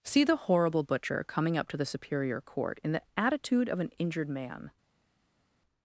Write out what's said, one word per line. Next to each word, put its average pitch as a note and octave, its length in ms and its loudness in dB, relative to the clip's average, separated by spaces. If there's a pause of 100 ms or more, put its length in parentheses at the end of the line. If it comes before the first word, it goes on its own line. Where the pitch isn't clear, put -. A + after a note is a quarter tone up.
See - 200 4
the D#4 120 4
horrible E3+ 460 4
butcher - 420 -2
coming D#3+ 340 0
up C#3 120 -2
to - 80 -6
the D3 80 0
Superior C3+ 560 -4
Court - 420 -6
in D#3 80 -2
the D#3+ 120 -2 (120)
attitude B3 540 0
of F3+ 100 -2
an E3+ 200 -4
injured D#3+ 300 -2
man! C3+ 420 -8 (1120)